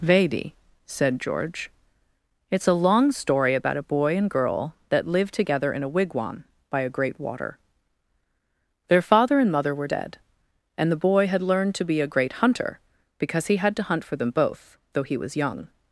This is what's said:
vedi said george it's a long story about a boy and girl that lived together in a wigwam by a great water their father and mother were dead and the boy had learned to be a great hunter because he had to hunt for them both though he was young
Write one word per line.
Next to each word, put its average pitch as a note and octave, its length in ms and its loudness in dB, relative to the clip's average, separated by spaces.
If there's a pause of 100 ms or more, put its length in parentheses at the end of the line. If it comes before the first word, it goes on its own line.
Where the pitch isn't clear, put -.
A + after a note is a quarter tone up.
vedi E3+ 540 2 (320)
said B2+ 320 0
george - 500 -6 (800)
it's F#3+ 180 0
a F3 140 4
long A3 300 4
story C3+ 420 2
about C3+ 240 -2
a C#3+ 60 -6
boy D3 340 0
and G3+ 140 0
girl B2 420 -2 (160)
that - 160 2
lived F#3 260 0
together C#3+ 400 -2
in C#3 120 -4
a C3+ 60 -6
wigwam D3+ 560 -4 (260)
by C#3 100 -2
a C3 80 -4
great C3 300 -4
water B2 400 -8 (1300)
their F3+ 160 4
father B3 340 4
and B3 140 4
mother C#3+ 240 0
were C#3+ 120 -6
dead - 340 -6 (580)
and D#3+ 160 2
the D#3 120 -2
boy G3 220 4
had F#3 160 0
learned F#3+ 320 0
to F#3+ 100 -4
be D#3+ 160 0
a C#3+ 60 0
great C3 280 0
hunter - 440 0 (400)
because D#3+ 300 -2
he G#3 80 2
had G#3 200 0
to G3+ 140 -6
hunt D#3+ 140 -2
for - 100 -8
them A#2+ 160 -2
both - 480 -2 (140)
though C#3+ 100 -2
he C3+ 140 -4
was B2+ 200 -6
young C3 320 -6 (240)